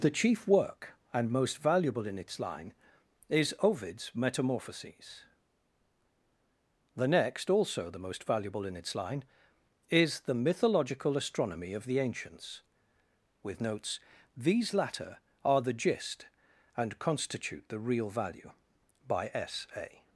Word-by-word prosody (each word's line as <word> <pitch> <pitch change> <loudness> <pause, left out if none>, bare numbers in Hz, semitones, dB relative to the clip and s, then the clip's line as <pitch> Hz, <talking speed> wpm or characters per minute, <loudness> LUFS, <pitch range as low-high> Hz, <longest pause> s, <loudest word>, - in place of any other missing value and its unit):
The 155 - +7
chief 225 +8 +3
work, 195 -1 +4 0.2
and 120 -2 +1
most 130 +1 +1
valuable 150 -8 +3
in 100 -2 -6
its 90 - -9
line, - - -7 0.6
is 155 -1 +4
Ovid's 195 - 0
"Metamorphoses." 130 0 -3 1.7
The 125 +2 +1
next, 180 +3 +3
also 190 - +2
the 95 - -12
most 90 0 -8
valuable 105 -2 -1
in 95 -2 -7
its 85 -1 -6
line, 140 0 -4 0.7
is 165 -2 +5
"The 135 - -1
Mythological 145 - +2
Astronomy 90 -9 -2
of 105 +2 -6
the 130 +1 +1
Ancients," 125 -4 -5 0.8
with - - -8
notes 110 -2 -3 0.4
(these 205 - +2
latter 195 -3 -2 0.3
are 135 0 +6
the 125 0 -1
gist 115 0 -1 0.5
and 115 -3 -2
constitute 160 -4 -3
the 110 - -6
real 115 -1 0
value), - - -6 0.5
by - - -1
S. - - -4
A. - - -10
130 Hz, 130 wpm, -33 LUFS, 110-160 Hz, 1.7 s, The